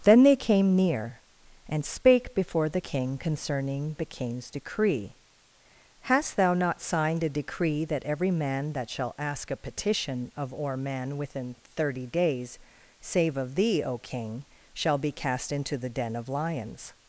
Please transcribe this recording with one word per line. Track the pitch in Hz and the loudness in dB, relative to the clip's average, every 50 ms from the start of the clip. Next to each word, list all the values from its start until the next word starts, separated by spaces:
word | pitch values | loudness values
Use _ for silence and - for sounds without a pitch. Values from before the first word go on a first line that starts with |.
| - | 10
Then | 202 214 247 262 | 10 10 12 10
they | 285 277 | 10 8
came | 269 - - 208 196 196 190 185 | 6 4 4 4 6 6 6 6
near, | 185 190 180 143 113 110 117 123 - _ _ _ _ - - - - - | 4 4 4 2 0 -4 -6 -10 -14 _ _ _ _ -20 -20 -20 -20 -10
and | - 151 156 139 | -4 -4 -4 -2
spake | - - - - 254 254 247 247 - - | -4 -6 4 6 6 6 6 4 -2 -2
before | 196 180 - - 165 156 156 | -2 -2 0 0 0 0 0
the | - 139 | -2 -4
King | - - - 135 127 127 135 | -4 -2 -2 -2 -2 -2 -4
concerning | 143 - 165 156 143 - - 147 139 135 135 139 139 147 156 151 | -4 -2 -4 -2 -2 -2 -4 -2 -2 -2 -2 -4 -4 -4 -6 -4
the | - 160 | -6 -8
King's | - - - 131 120 120 123 120 - | -8 -6 -6 -6 -4 -4 -6 -10 -10
decree: | - 143 - - - - 214 208 156 113 101 - - _ _ _ _ _ _ _ _ _ _ _ _ - - _ _ - - | -12 -12 -10 -8 -2 0 2 2 2 0 -4 -8 -14 _ _ _ _ _ _ _ _ _ _ _ _ -20 -20 _ _ -18 -2
"Hast | - 254 269 - - - | 0 0 0 0 0 0
thou | - 190 180 180 | 2 4 4 4
not | 180 185 175 - - | 2 0 0 -2 -4
signed | - - - 160 156 156 165 165 | -4 -2 0 0 2 0 0 0
a | 165 | -2
decree | 156 135 147 143 - - - 180 160 151 151 160 | -2 -2 -4 -6 -6 -4 -2 0 0 0 -2 -2
that | 151 151 131 - | -2 -2 -4 -2
every | 147 151 143 180 190 | -4 -2 0 0 0
man | 180 160 151 135 135 135 143 151 | 0 0 0 0 -2 -2 -4 -4
that | 147 139 120 - | -4 -6 -6 -6
shall | - - 131 120 - | -6 -6 -6 -6 -4
ask | - 147 147 143 - - - | -6 -6 -6 -6 -6 -6 -8
a | 139 | -8
petition | - - 131 - - - 208 214 - - - 131 123 123 - _ | -8 -8 -10 -10 -4 -2 -2 -2 0 -2 -4 -4 -6 -6 -8 _
of | - 143 127 135 | -8 -8 -8 -6
or | - 147 139 131 | -6 -4 -4 -4
man | 131 135 139 135 131 127 135 143 | -4 -4 -4 -4 -4 -6 -6 -6
within | 143 147 - - 139 127 123 120 - _ - - | -6 -8 -6 -6 -8 -8 -8 -10 -14 _ -12 -4
thirty | - 156 143 127 131 127 | -2 -2 -2 -2 -4 -8
days, | 123 139 170 180 160 135 123 123 123 - - - - - - - - _ _ | -4 0 2 2 2 2 -2 -6 -10 -12 -16 -18 -20 -20 -20 -20 -20 _ _
save | - - - 185 165 160 135 | -10 -2 0 2 2 2 0
of | 135 131 127 135 | -2 -4 -2 0
thee, | 160 208 233 208 151 - | 0 2 2 2 0 0
O | 131 123 | -2 -4
King, | 117 - - - 123 113 107 110 - 139 _ - - - _ | -6 -6 -8 -8 -6 -6 -6 -8 -10 -10 _ -20 -20 -20 _
shall | - - - 165 147 | -10 -2 0 0 0
be | 139 139 151 | 2 0 -4
cast | 139 - - 139 127 127 - - | -4 -2 -2 -2 -2 -2 -4 -4
into | 147 143 139 - 147 | -4 -4 -2 -4 -4
the | 123 123 127 | -4 -6 -6
den | 117 135 120 113 113 | -4 -4 -4 -4 -4
of | 120 117 127 | -6 -6 -4
lions?" | 135 143 156 165 165 135 101 - 127 - - - - _ _ | -4 -4 -4 -4 -4 -6 -6 -8 -10 -12 -14 -16 -16 _ _